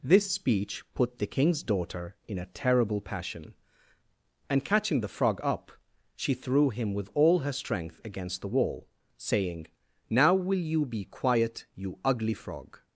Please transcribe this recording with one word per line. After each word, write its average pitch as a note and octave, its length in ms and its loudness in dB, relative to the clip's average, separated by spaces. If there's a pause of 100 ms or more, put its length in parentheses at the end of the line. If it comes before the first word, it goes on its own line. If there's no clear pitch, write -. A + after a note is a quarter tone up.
This F#3 280 4
speech - 520 -2 (120)
put - 240 0
the G2+ 80 0
King's D3 340 0
daughter F2+ 540 -2 (120)
in G2 120 -4
a F2+ 80 -6
terrible A2+ 540 2
passion, F#2 520 -8 (960)
and C#3 160 2
catching F#3+ 360 0
the G2+ 60 -4
Frog A2 360 0
up, C3 280 -4 (440)
she - 180 -2
threw C3+ 380 2
him G#2 240 -2
with G2+ 180 -4
all D#3+ 260 6
her C#3 140 -4
strength E2+ 500 -4
against F#2+ 380 -6
the - 60 -6
wall, G2 400 0 (280)
saying, F2 520 -2 (420)
"Now, C#3 240 4
will F#3+ 300 0
you D#3 240 0
be A2+ 180 -4
quiet, A#2 680 0
you F#2+ 280 -6
ugly A2+ 300 0
Frog?" D2+ 460 -10 (160)